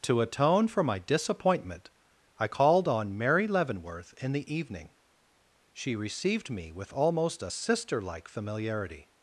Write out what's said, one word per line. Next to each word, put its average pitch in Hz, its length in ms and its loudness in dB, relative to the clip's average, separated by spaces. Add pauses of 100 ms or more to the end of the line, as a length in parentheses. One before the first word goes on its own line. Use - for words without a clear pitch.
To 120 180 4
atone 160 460 4
for 208 160 0
my 113 140 2
disappointment, 131 920 0 (480)
I 110 80 2
called 170 400 6
on 107 300 0
Mary 151 300 2
Leavenworth 98 760 -4
in 131 80 -2
the 143 200 -4
evening. 117 400 -6 (840)
She 123 220 -4
received 180 540 -2
me 85 220 -6
with 92 200 -10
almost 165 520 0
a 90 80 -6
sister 226 520 -2
like 85 280 -8
familiarity. 107 800 -6 (140)